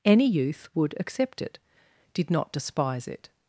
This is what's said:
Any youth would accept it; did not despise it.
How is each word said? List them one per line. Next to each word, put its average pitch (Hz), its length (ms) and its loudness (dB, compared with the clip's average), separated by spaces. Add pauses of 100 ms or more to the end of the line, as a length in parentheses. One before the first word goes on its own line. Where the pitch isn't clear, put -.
Any 214 200 6
youth 151 480 -2
would 151 260 0
accept - 420 -6
it; - 160 -10 (560)
did 170 160 -2
not 165 220 -2
despise 131 560 -4
it. - 220 -14 (180)